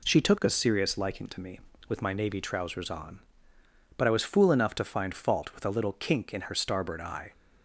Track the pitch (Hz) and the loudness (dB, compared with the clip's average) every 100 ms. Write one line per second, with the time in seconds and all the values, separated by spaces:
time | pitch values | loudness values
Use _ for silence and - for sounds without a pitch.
0 | - 160 - 202 120 - 117 104 95 - | 4 4 6 2 2 2 2 2 0 0
1 | 98 - 101 - 92 92 - - - 107 | -4 -4 -12 -10 -12 -14 -20 -20 -8 -4
2 | 98 98 107 98 - 95 87 - 87 82 | -2 0 -2 -2 -4 -4 -4 -6 -6 -8
3 | 78 92 - - - - _ _ _ - | -10 -16 -20 -20 -20 -20 _ _ _ 0
4 | 120 110 - 202 190 139 107 - 101 107 | 2 2 2 6 8 6 4 0 -4 -2
5 | 95 - - 95 - - 101 104 104 - | -4 -2 0 0 -2 -6 -2 0 -2 -4
6 | - 147 - 101 - - - 95 87 82 | -2 -2 -2 -8 -6 -6 -2 -2 -2 -6
7 | 85 76 104 - _ _ | -8 -10 -12 -20 _ _